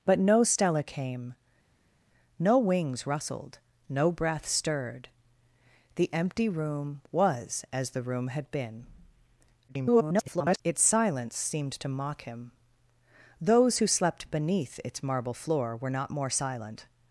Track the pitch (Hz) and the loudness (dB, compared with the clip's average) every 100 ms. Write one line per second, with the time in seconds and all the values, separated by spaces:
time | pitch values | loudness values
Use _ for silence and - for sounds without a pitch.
0 | - 190 190 220 233 - 190 156 - - | 2 4 6 6 6 4 2 2 -2 -6
1 | 131 127 123 - _ _ _ _ _ _ | -6 -6 -10 -14 _ _ _ _ _ _
2 | _ _ _ _ 175 254 208 185 151 127 | _ _ _ _ 4 4 4 2 0 -4
3 | - 143 - 127 - - _ _ _ 139 | -4 -4 -4 -10 -10 -20 _ _ _ 0
4 | 165 170 165 156 - - 165 147 120 123 | 2 2 -2 -4 -4 -2 -2 -4 -6 -10
5 | 123 _ _ _ _ _ _ _ _ - | -18 _ _ _ _ _ _ _ _ -2
6 | 175 160 180 - 226 165 151 147 143 143 | 0 0 -2 0 -2 0 -2 -4 -6 -8
7 | _ 160 190 123 - - - 131 131 131 | _ 2 2 0 -6 -10 -6 -6 -4 -4
8 | 123 123 127 143 135 147 117 110 - - | -4 -4 -4 -6 -6 -6 -6 -12 -18 -20
9 | - _ _ _ _ _ _ 135 131 240 | -20 _ _ _ _ _ _ -4 4 6
10 | 156 185 - 175 165 196 170 151 - 220 | 6 0 0 -2 2 2 0 2 2 4
11 | 220 135 117 - - 156 143 - 139 135 | 2 0 -4 -6 -4 -4 -4 -6 -6 -4
12 | 139 147 - 117 120 _ _ _ _ _ | -6 -8 -10 -12 -14 _ _ _ _ _
13 | _ - - _ 165 233 247 - 208 - | _ -20 -20 _ 4 6 6 4 2 2
14 | 175 - - 156 151 190 123 - - - | 0 0 -6 -2 0 0 -2 -8 -10 -6
15 | 139 131 123 120 - 156 117 117 131 131 | -4 -2 -4 -8 -2 -2 -2 -4 -4 -4
16 | 139 147 131 - 135 127 107 110 - _ | -4 -4 -2 -2 -4 -6 -10 -14 -18 _
17 | _ | _